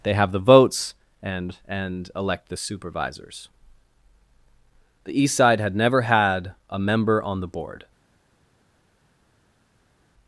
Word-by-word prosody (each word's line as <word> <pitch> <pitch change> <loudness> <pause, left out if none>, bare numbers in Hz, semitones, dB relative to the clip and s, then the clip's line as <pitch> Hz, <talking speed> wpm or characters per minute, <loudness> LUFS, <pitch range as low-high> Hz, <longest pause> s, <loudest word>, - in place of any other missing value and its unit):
They 105 - 0
have 100 -2 +1
the 100 - -3
votes 130 +6 +6 0.3
and 90 -1 -8
and 95 -1 -8
elect 95 -1 -5
the - - -10
supervisors." - - -9 1.6
The - - -4
east 140 -1 +2
side 120 -4 +5
had 105 -2 -4
never 120 +5 +3
had 100 -5 +1 0.2
a 100 - -8
member 110 +2 +1
on 95 -1 -6
the 90 - -8
board. - - -13
100 Hz, 115 wpm, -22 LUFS, 95-110 Hz, 1.6 s, votes